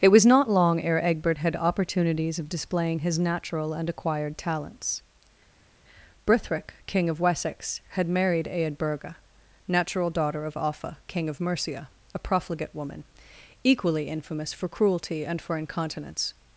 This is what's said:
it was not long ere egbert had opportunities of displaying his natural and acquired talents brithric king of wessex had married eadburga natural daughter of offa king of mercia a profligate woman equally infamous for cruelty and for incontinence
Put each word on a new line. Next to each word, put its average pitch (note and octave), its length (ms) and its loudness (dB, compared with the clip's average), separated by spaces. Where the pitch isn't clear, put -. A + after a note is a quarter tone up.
it F#3+ 100 10
was G#3 140 10
not B3+ 240 6
long E3+ 320 4
ere E3 240 0
egbert E3 320 0
had D#3 180 0
opportunities E3 840 0
of D3+ 100 -8
displaying E3 520 -2
his D#3+ 180 -2
natural E3 540 -2
and D#3+ 140 -4
acquired D3+ 480 -4
talents - 680 -6
brithric - 440 2
king F3+ 240 0
of D#3+ 120 -2
wessex - 600 -2
had F3 180 0
married F3+ 440 2
eadburga D#3 640 -4
natural F3 420 0
daughter D3+ 340 -2
of D3+ 120 -6
offa D3+ 400 -4
king E3 220 -4
of D3 100 -6
mercia D#3+ 500 -4
a - 60 -8
profligate - 560 -2
woman D3+ 300 -10
equally D#3+ 460 2
infamous D3+ 440 -6
for - 140 -6
cruelty F3 580 0
and E3+ 160 -4
for E3 160 -4
incontinence D#3 760 -6